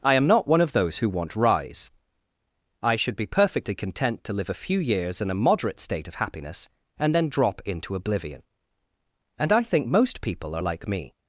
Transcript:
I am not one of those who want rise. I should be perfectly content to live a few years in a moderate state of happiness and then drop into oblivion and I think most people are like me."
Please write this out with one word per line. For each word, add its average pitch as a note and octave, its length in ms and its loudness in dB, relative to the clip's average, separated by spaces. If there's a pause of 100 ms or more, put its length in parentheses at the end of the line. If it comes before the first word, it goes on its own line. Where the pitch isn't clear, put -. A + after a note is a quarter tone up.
I C3+ 120 4
am C3+ 120 4
not G#3 200 4
one D#3+ 140 6
of D#3+ 100 2
those F2+ 260 2
who A2+ 120 0
want F2 260 -4
rise. G#2 560 2 (880)
I A#2 140 4
should A#2 200 -2
be G#2+ 100 -2
perfectly C3+ 500 0
content A#2 480 -4
to G#2+ 100 -6
live G2 160 -2
a F#2+ 60 -2
few F#3+ 240 -2
years G2 420 0
in G2 80 0
a F#2 60 0
moderate B2 440 0
state - 280 -4
of F2 80 -14
happiness D#2+ 540 -6 (280)
and D3+ 160 0
then E3 160 0
drop B2 360 0
into F#2+ 300 -6
oblivion F2+ 480 -4 (1000)
and D#3 100 0
I A#3 120 4
think D3 240 0
most G#3 340 2
people D#2+ 320 -4
are E2 80 -4
like E2+ 260 -4
me." F2 280 -4 (160)